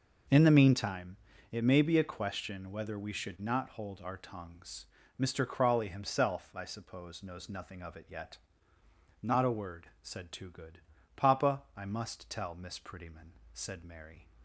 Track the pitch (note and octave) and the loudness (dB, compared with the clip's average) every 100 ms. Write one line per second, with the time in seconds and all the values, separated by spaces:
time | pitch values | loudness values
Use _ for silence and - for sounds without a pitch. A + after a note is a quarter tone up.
0 | _ _ _ C#3 D#3+ D3 C3+ A#2+ G#2 F#2 | _ _ _ 8 10 10 10 6 0 -6
1 | F2+ F#2+ - - _ A#2 A#2+ C#3 D3 D#3+ | -10 -16 -20 -20 _ 0 4 4 6 2
2 | D#3 - G2+ - - F#2+ F#2+ G#2 G#2+ G#2 | 2 -4 -4 -4 -8 -10 -8 -8 -6 -6
3 | G#2 G2 - E2+ G#2 B2+ B2+ - G#2 F#2+ | -6 -6 -8 -8 -4 -4 -4 -10 -10 -10
4 | F2+ F#2 - F#2+ E2+ E2+ - - - _ | -12 -12 -14 -14 -16 -18 -16 -18 -18 _
5 | _ - B2+ - B2 - B2 A#2+ G#2 F#2+ | _ -4 -4 -2 -4 2 4 4 0 -8
6 | G2 - A2+ F2+ - - F2+ - - F#2 | -6 0 0 0 -10 -12 -12 -14 -14 -14
7 | F2 F2 G2 F2 - F#2+ F2+ F#2 E2+ D#2+ | -14 -12 -12 -12 -10 -10 -10 -12 -12 -12
8 | - F#2 F#2+ - _ _ _ _ _ _ | -12 -12 -12 -16 _ _ _ _ _ _
9 | _ _ A2 B2 B2+ A2 G2 E2+ - _ | _ _ 0 2 2 0 -6 -12 -18 _
10 | - G2 E2+ - F#2 E2 D#2+ E2 _ - | -14 -12 -12 -14 -14 -14 -18 -18 _ -20
11 | _ - C3+ C3+ C#3+ C3+ - - G2+ A2 | _ 2 4 4 2 0 -10 -12 -8 -6
12 | A2 - - - F#2 E2+ F2+ - - F2+ | -8 -12 -12 -8 -8 -8 -12 -14 -14 -14
13 | E2+ D#2+ D#2+ - - - - F#2 E2+ E2 | -14 -16 -20 -20 -20 -12 -10 -10 -14 -16
14 | D#2 E2 - _ | -18 -20 -20 _